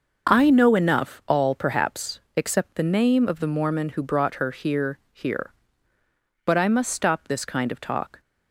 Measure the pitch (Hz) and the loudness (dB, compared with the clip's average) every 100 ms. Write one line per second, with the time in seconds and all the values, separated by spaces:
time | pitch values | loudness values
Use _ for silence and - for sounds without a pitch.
0 | _ _ - 220 294 254 240 208 170 143 | _ _ 2 4 6 6 6 4 2 0
1 | 139 - - 147 135 135 147 131 - - | -2 -10 -2 0 0 0 -2 0 -2 -4
2 | - - _ - - - - - 165 196 | -12 -14 _ -6 -2 -4 -4 -4 -2 0
3 | 240 254 247 160 156 151 156 156 156 - | 2 2 0 -2 -4 -2 -2 -2 -4 -6
4 | 139 147 139 - 131 - 156 143 139 139 | -2 0 -2 -2 -6 -4 -4 -2 -4 -6
5 | _ _ 139 - - _ _ _ _ _ | _ _ -6 -6 -8 _ _ _ _ _
6 | _ _ _ _ - 170 190 233 254 - | _ _ _ _ 0 2 2 0 -2 -2
7 | 185 160 - 135 - 131 123 113 - - | 0 0 -4 -8 -4 -4 -4 -6 -6 -6
8 | - - _ _ _ | -6 -14 _ _ _